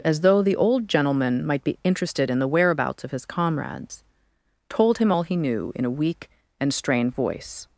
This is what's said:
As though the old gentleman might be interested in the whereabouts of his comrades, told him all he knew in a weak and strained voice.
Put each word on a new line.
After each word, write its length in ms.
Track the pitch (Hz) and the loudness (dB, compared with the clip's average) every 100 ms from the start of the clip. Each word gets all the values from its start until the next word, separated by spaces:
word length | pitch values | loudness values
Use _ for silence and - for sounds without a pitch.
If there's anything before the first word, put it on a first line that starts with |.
As 180 | 160 156 | 0 4
though 200 | 180 202 | 4 4
the 140 | 196 | 2
old 320 | - 208 254 214 | 2 2 2 2
gentleman 580 | 156 143 139 127 123 | 2 2 2 0 0
might 180 | 156 143 | 0 -2
be 140 | - - | -2 -2
interested 460 | 180 180 180 - - | -2 -2 -2 -2 0
in 100 | 127 | 0
the 80 | 135 | 0
whereabouts 560 | 160 180 151 131 - | 2 2 0 -2 -6
of 80 | - | -8
his 140 | 131 | -8
comrades, 800 | - - 170 151 - 67 - - _ _ _ _ _ _ _ | -6 -2 -2 -2 -6 -10 -12 -18 _ _ _ _ _ _ _
told 280 | - 226 226 | 0 2 4
him 140 | 220 | 2
all 140 | 175 | 2
he 140 | 170 180 | 0 -2
knew 360 | 143 113 85 | 0 -2 -4
in 100 | - | -4
a 60 | 123 | -4
weak 380 | 135 160 170 - _ _ _ | 0 -2 -4 -14 _ _ _
and 120 | 139 | -2
strained 400 | - - 123 120 | -2 0 0 0
voice. 540 | 123 113 - - - - | 0 -4 -4 -12 -16 -18